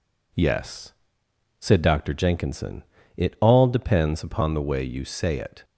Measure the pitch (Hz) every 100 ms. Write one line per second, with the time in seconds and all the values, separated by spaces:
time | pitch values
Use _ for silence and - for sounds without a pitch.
0 | _ _ _ - 78 55 - - - _
1 | _ _ _ _ _ _ - 98 82 78
2 | - 69 90 87 69 - 50 50 _ _
3 | _ - 90 - 107 127 131 113 - 90
4 | 78 78 82 - 78 78 71 67 65 64
5 | 67 - 87 69 - - _